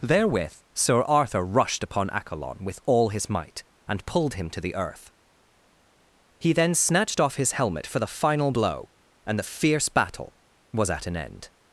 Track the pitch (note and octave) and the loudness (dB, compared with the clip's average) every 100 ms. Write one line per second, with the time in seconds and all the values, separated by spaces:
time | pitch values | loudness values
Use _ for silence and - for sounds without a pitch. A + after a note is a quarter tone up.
0 | A#2+ F3+ A3 A2 D#2 - _ - - A#2+ | 4 4 4 0 -2 -10 _ -2 4 4
1 | B2+ D3 C#3 G2+ F2+ A2 - - - G2+ | 4 2 2 -2 2 2 2 -2 -2 -2
2 | G2 G#2 - D#2+ C2 - F#2+ - - A#2+ | -2 -4 -6 -8 -8 -8 -10 -6 2 4
3 | A2+ G#2 - G2 D2+ - - _ - G2+ | 4 0 -2 -4 -4 -16 -18 _ -6 -6
4 | - F3 D3+ - E2 - E2+ F#2+ E2+ - | -2 -2 -2 -4 -8 -6 -6 -4 -6 -8
5 | - _ _ _ _ _ _ _ _ _ | -20 _ _ _ _ _ _ _ _ _
6 | _ _ _ _ E3 D#3+ E3 E3+ - E3+ | _ _ _ _ 2 4 2 2 2 2
7 | - - C#3+ - C3 - A#2 D#2+ - B2 | 2 0 0 2 -2 0 -2 -2 -4 -4
8 | A2 - D3+ D3+ C#3+ A#2+ G2+ C#2 - _ | -4 0 0 2 2 2 0 -2 -10 _
9 | _ _ - G#2+ - - D#3 D3+ - C#3 | _ _ -4 -4 -4 0 2 2 2 0
10 | G2 - - _ _ _ _ A2+ F#2 D#2 | 0 -4 -14 _ _ _ _ -2 0 -2
11 | - E2+ B1+ G1+ - _ _ | -4 -6 -6 -12 -20 _ _